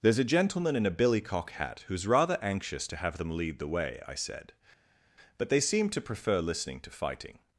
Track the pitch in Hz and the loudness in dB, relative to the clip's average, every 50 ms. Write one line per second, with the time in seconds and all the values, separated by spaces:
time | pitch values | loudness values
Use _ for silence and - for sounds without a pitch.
0 | - 110 113 123 131 117 147 170 190 196 - 180 175 160 143 123 107 98 85 85 | 6 6 6 6 4 4 4 4 4 2 0 0 0 2 2 2 2 0 4 4
1 | 120 123 117 107 - - 92 87 - - - - 76 62 - - - - 95 90 | 4 4 4 2 0 0 -4 -4 -4 -4 -6 -6 -6 -6 -6 -12 -6 -4 -4 -2
2 | 85 104 120 135 165 175 175 - - 101 98 95 - - - 67 - - 85 80 | 2 4 4 4 6 4 0 -2 0 -2 -2 -2 -4 -6 -6 -6 -6 -8 -6 -2
3 | 92 85 82 - 85 82 80 85 85 82 73 - 73 76 80 87 80 67 60 58 | -2 -4 -2 -2 -4 -4 -2 -2 -2 -2 -4 -6 -4 -2 0 -2 -2 -2 -4 -10
4 | - - 67 - - - - - - - _ _ _ - - _ _ _ _ _ | -12 -10 -8 -8 -8 -8 -8 -12 -14 -16 _ _ _ -20 -20 _ _ _ _ _
5 | _ _ _ - - - _ - 120 - 135 143 143 - - 214 214 202 - 156 | _ _ _ -20 -20 -20 _ -6 0 2 2 2 2 2 2 2 2 0 -2 -4
6 | - - 113 - - 110 101 90 82 85 82 - - - 65 64 - - - - | -6 -6 -10 -4 0 0 2 2 2 0 -2 -4 -6 -8 -10 -12 -14 -16 -8 -6
7 | - 71 65 - - - - - _ _ _ | -6 -6 -6 -8 -14 -18 -18 -20 _ _ _